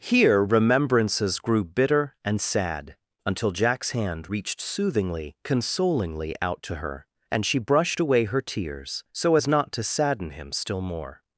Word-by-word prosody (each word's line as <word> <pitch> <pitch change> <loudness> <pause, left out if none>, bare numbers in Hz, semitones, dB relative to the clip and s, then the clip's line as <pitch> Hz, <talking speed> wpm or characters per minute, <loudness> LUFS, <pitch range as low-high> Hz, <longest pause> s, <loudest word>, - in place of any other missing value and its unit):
Here 230 - +6
remembrances 115 -3 +3
grew 110 -2 +1
bitter 135 - +1
and 105 0 -1
sad, 85 -9 -2 0.3
until 95 +3 -1
Jack's 115 +7 +1
hand 95 -7 -4
reached 105 -1 -4
soothingly, 90 - -2
consolingly 120 - -1
out 90 0 -3
to - - -5
her, 70 -2 -8 0.2
and 110 -2 0
she 105 - +2
brushed 145 +9 +2
away 135 -8 +4
her 130 +5 -1
tears, 70 - -7
so 165 -2 +3
as 150 -3 +5
not 145 0 +2
to 115 - -4
sadden 140 - 0
him 70 0 -14
still 95 +7 -3
more. 85 -4 -8
105 Hz, 155 wpm, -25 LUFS, 85-135 Hz, 0.3 s, Here